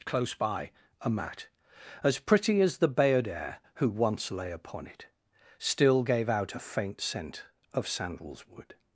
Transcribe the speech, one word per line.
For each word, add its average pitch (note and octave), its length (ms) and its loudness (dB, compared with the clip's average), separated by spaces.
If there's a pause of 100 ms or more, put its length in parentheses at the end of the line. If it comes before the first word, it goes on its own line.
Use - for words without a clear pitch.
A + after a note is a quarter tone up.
Close B2 280 -2
by, G2+ 380 -4 (300)
a - 80 0
mat, G2+ 380 -4 (560)
as C#3 160 2
pretty G#3 420 4
as F#3 160 2
the D#3+ 120 4
bayadere A#2+ 680 2 (180)
who C3 140 2
once G#2+ 420 0
lay F#2 200 -6
upon E2 360 -10
it, - 200 -18 (500)
still C3 460 4
gave A#2 260 2
out G#2 260 0
a - 40 -8
faint - 420 -4
scent - 440 -8 (280)
of A#2+ 140 -2
sandals E2 600 -8
wood. - 280 -18 (200)